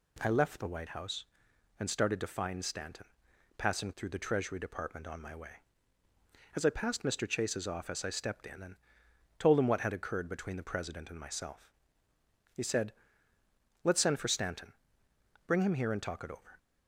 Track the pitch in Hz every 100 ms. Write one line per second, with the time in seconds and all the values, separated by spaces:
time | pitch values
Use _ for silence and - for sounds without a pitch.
0 | _ - 113 117 147 - 95 85 82 78
1 | 92 - - _ _ _ _ _ 101 -
2 | 107 101 90 - 92 92 - - 78 -
3 | - _ _ _ _ - 107 95 101 -
4 | 98 95 - 104 95 92 87 - 82 -
5 | 80 80 76 82 76 - _ _ _ _
6 | _ _ _ - - - 156 - 226 -
7 | 139 - 113 - 110 98 92 85 - 98
8 | 95 - 110 - - 76 92 92 _ _
9 | _ _ _ _ 160 147 123 110 110 101
10 | - 98 87 90 - 90 - 90 87 82
11 | 80 85 73 - 80 - - _ _ _
12 | _ _ _ _ _ - 123 123 107 -
13 | _ _ _ _ _ _ _ _ 170 175
14 | 165 143 117 - 92 87 - - _ _
15 | _ _ _ _ - 175 190 147 117 104
16 | 101 85 80 - - - _ _